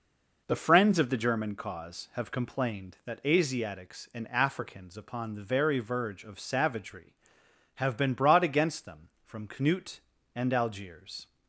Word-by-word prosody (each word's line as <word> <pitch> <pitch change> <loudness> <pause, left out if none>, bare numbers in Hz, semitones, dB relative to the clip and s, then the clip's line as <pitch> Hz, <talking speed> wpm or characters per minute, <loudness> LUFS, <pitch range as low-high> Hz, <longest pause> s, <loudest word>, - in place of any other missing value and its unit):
The - - +1
friends 180 +3 +6
of 145 -6 +3
the 130 - 0
German 110 -2 -1
cause 85 -2 -9
have 120 -3 -6
complained 120 -7 -5
that 115 +3 -9
Asiatics 125 - 0
and 115 -2 -9
Africans 120 -8 -2
upon 110 0 -9
the 105 - -11
very 135 +6 +1
verge 115 -4 -5
of 105 -3 -17
savagery - - -3 0.6
have 130 -3 -1
been 135 -2 +1
brought 150 +8 +6
against 155 0 +1
them 80 0 -19 0.2
from 110 -1 -12
Knut 160 - -2 0.3
and 125 +1 -2
Algiers. 100 -9 -4
120 Hz, 140 wpm, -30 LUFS, 105-135 Hz, 0.6 s, friends